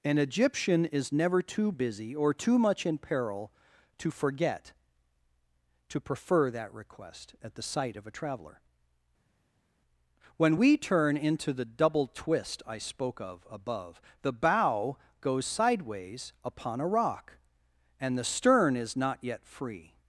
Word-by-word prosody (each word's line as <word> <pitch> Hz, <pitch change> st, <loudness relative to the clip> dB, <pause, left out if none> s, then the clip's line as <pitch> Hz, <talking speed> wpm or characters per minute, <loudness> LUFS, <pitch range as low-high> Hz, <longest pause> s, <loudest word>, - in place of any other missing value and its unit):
An 145 Hz, 0 st, +2 dB
Egyptian 170 Hz, -, +3 dB
is 140 Hz, -5 st, -2 dB
never 175 Hz, +5 st, +3 dB
too 210 Hz, +3 st, -1 dB
busy 120 Hz, -, -4 dB
or 150 Hz, 0 st, +3 dB
too 240 Hz, -, +3 dB
much 205 Hz, -6 st, +3 dB
in 155 Hz, -3 st, -1 dB
peril 105 Hz, -7 st, -4 dB, 0.5 s
to 165 Hz, -, -3 dB
forget 145 Hz, +3 st, -2 dB, 1.2 s
to -, -, -3 dB
prefer 155 Hz, -8 st, +1 dB
that 110 Hz, -4 st, -8 dB
request -, -, -17 dB
at -, -, -14 dB
the -, -, -10 dB
sight 120 Hz, -5 st, -3 dB
of 105 Hz, -, -14 dB
a 110 Hz, -, -14 dB
traveler. -, -, -9 dB, 1.8 s
When 160 Hz, -1 st, +6 dB
we 280 Hz, -, +7 dB
turn 155 Hz, -, +2 dB
into 150 Hz, 0 st, 0 dB
the 125 Hz, -1 st, -5 dB
double 145 Hz, +5 st, +2 dB
twist 160 Hz, +7 st, -3 dB
I 110 Hz, -1 st, -9 dB
spoke 125 Hz, +3 st, -6 dB
of 90 Hz, -1 st, -12 dB
above, 95 Hz, -5 st, -9 dB, 0.2 s
the 140 Hz, -, -1 dB
bow 115 Hz, -, +2 dB, 0.2 s
goes 130 Hz, -1 st, -1 dB
sideways 110 Hz, -, -1 dB
upon 115 Hz, -, -6 dB
a 155 Hz, -, -1 dB
rock, 220 Hz, -, -1 dB, 0.6 s
and 130 Hz, -1 st, -2 dB
the 125 Hz, -, -3 dB
stern 195 Hz, -, +5 dB
is 115 Hz, -3 st, -5 dB
not 135 Hz, 0 st, -1 dB
yet 125 Hz, -1 st, -7 dB
free. 95 Hz, -, -11 dB
140 Hz, 145 wpm, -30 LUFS, 115-165 Hz, 1.8 s, we